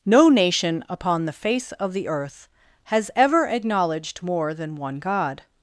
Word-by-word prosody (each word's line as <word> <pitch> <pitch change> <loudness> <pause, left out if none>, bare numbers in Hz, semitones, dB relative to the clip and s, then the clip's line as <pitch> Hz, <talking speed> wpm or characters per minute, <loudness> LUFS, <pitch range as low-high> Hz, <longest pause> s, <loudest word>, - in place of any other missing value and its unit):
"No 260 +10 +8
nation 180 - +3
upon 175 -2 -2
the 155 - -5
face 235 - -3
of 195 -1 -5
the 195 0 -5
earth 140 -3 -6 0.4
has 220 -1 -1
ever 295 +5 +5
acknowledged 180 -9 -2
more 170 -4 -2
than 155 -1 -9
one 140 0 -8
god. 185 -7 -3
180 Hz, 160 wpm, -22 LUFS, 160-220 Hz, 0.4 s, No